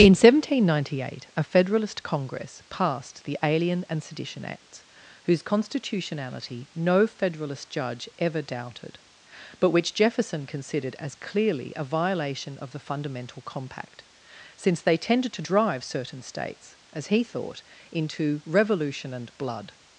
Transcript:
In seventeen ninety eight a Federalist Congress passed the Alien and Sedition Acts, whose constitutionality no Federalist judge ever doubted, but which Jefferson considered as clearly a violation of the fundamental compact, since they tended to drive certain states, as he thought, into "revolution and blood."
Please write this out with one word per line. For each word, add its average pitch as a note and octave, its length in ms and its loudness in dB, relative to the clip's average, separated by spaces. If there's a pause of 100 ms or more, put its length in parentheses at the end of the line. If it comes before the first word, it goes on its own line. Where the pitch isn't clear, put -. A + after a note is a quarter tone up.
In G3 140 12
seventeen B3+ 500 8
ninety D3 340 2
eight B2+ 280 -8 (100)
a D#3+ 60 0
Federalist G3 580 2
Congress - 680 -6
passed C#3 560 -4
the C#3+ 180 -6
Alien E3+ 440 2
and D#3 140 -2
Sedition - 420 -12
Acts, - 400 -14 (420)
whose E3+ 180 -2
constitutionality D3 1300 -6
no F3+ 320 4
Federalist D#3 640 -4
judge B2 480 -6
ever E3 240 0
doubted, B2 560 -12 (600)
but F#3 100 6
which E3+ 240 4
Jefferson G3+ 540 0
considered C3+ 500 -6
as C#3+ 160 -10
clearly G3+ 600 -2
a D#3+ 80 -6
violation D3 760 -2
of C3 140 -12
the C#3+ 80 -12
fundamental C3+ 640 -8
compact, - 600 -12 (520)
since F3 240 0
they E3 160 4
tended B3 380 0
to - 80 -10
drive F3 440 0
certain B2+ 380 -8
states, - 540 -10 (160)
as D3+ 160 -8
he A3+ 160 4
thought, - 400 -8 (260)
into D3+ 560 -2
"revolution D#3+ 680 0
and A#2+ 240 -10
blood." A2+ 340 -6 (280)